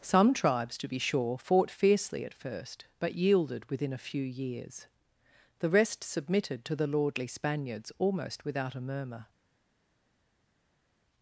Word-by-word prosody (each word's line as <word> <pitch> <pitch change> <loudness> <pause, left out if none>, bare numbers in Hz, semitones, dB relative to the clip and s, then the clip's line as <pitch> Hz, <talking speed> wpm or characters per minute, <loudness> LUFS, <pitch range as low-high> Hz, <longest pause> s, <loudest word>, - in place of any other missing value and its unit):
Some 195 +7 +7
tribes, 120 - +1
to 140 - -5
be 130 - -4
sure, 125 -2 0
fought 185 +7 +4
fiercely 200 0 +3
at - - -11
first, - - -10
but 170 - -2
yielded 175 - +2
within 140 -1 -3
a 130 - -7
few 140 +2 -5
years; 130 -1 -8 0.7
the 170 - 0
rest 210 +4 +4
submitted 165 - -2
to 155 +1 -2
the 155 0 0
lordly 145 -3 0
Spaniards 130 -5 -4
almost 190 -1 -1
without 135 -3 -4
a 130 - -9
murmur. 125 -4 -7
145 Hz, 140 wpm, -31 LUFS, 130-180 Hz, 0.7 s, Some